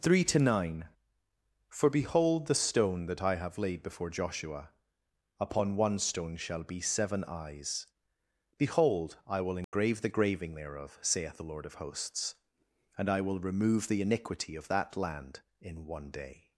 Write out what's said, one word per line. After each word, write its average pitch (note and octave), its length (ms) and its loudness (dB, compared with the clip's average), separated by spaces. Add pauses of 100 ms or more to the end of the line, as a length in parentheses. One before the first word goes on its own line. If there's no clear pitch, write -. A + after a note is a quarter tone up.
Three F3+ 220 6
to - 160 4
nine F2 500 2 (800)
For - 220 4
behold E3 560 4
the D3 80 4
stone F#2 500 2
that F2 160 -4
I F#2+ 140 2
have F2 240 -6
laid F#2 240 -2
before E2+ 260 -6
Joshua; D#2+ 600 -4 (680)
upon G2+ 360 0
one G#2 240 4
stone E2+ 380 -2
shall E2 260 -6
be F2+ 180 -8
seven G2 460 0
eyes: D2+ 580 -8 (720)
behold, A#2 600 2 (100)
I G2 140 0
will F#2 180 -2
engrave G#2+ 420 0
the A2 140 -4
graving F2+ 400 2
thereof, C#2+ 480 -10
saith D#2+ 340 0
the E2 140 -10
LORD D#2 160 -8
of - 180 -10
hosts, - 520 -8 (600)
and G2 120 0
I G2 100 2
will F#2+ 220 -2
remove G2+ 480 2
the G#2 120 2
iniquity G2 540 -2
of D#2 140 -10
that F#2+ 260 0
land D2+ 460 -6 (180)
in D#2+ 260 -12
one D2+ 260 -10
day. C2+ 340 -12 (120)